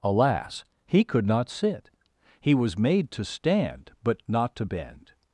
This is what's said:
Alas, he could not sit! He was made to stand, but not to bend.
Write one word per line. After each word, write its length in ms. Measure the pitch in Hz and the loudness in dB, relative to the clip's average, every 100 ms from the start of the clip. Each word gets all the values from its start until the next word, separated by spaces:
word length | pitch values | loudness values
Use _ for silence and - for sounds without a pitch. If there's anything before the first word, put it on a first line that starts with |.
Alas, 600 | 101 101 135 101 - - - _ _ | 2 2 2 0 -6 -16 -18 _ _
he 160 | 180 | 2
could 240 | 226 123 101 | 4 0 2
not 200 | 110 123 | 0 -2
sit! 440 | - 214 147 _ _ _ _ _ _ | -4 -4 -4 _ _ _ _ _ _
He 160 | 139 | 2
was 220 | 139 117 90 | 2 2 2
made 340 | 123 190 151 | 2 2 -2
to 120 | - | -8
stand, 680 | 101 - 156 202 110 64 - _ | -8 -4 0 0 0 -6 -20 _
but 200 | 117 113 - | -2 -2 -2
not 280 | 113 120 | -2 -2
to 100 | - | -4
bend. 480 | 101 90 65 - - _ _ | -6 -6 -10 -18 -20 _ _